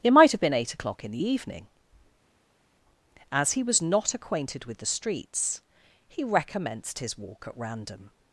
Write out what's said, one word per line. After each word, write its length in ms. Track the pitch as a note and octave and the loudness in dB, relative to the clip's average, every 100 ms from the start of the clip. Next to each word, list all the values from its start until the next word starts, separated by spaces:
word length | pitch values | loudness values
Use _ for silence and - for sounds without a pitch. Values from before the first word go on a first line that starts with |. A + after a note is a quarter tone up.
It 80 | A#3+ | 8
might 200 | C#4 D#4+ | 10 10
have 100 | G#3 | 8
been 120 | D#3+ | 2
eight 200 | C3 A#2 | 2 -2
o'clock 300 | - G#2 G2 | -4 -6 -6
in 80 | G#2+ | -8
the 120 | A#2 | -4
evening. 460 | G#3 C4+ - - G#2 _ _ - _ _ _ _ _ _ _ _ _ _ _ - - | 0 0 -4 -12 -16 _ _ -20 _ _ _ _ _ _ _ _ _ _ _ -20 -4
As 220 | C#3 C#3+ | -2 0
he 100 | C4 | -2
was 180 | A#3+ A#3 | 0 0
not 320 | E3 G3+ - | 2 2 0
acquainted 520 | A#3+ - E3+ C#3 C3+ | -6 -4 -4 -4 -10
with 140 | A#2+ A2+ | -12 -8
the 60 | |
streets, 760 | A2 - A3+ E3 - - - - _ _ _ _ _ | -6 -6 -4 -6 -6 -4 -4 -6 _ _ _ _ _
he 160 | - | -6
recommenced 760 | C4 F#3+ - G3+ D3 A2 - - | 2 2 2 -6 -4 -6 -10 -8
his 180 | A#2 - | -8 -8
walk 280 | G2 G2+ - | -12 -12 -14
at 100 | B2 | -10
random. 540 | A2+ A2+ G#2 F#2 G2+ _ _ | -8 -8 -10 -14 -20 _ _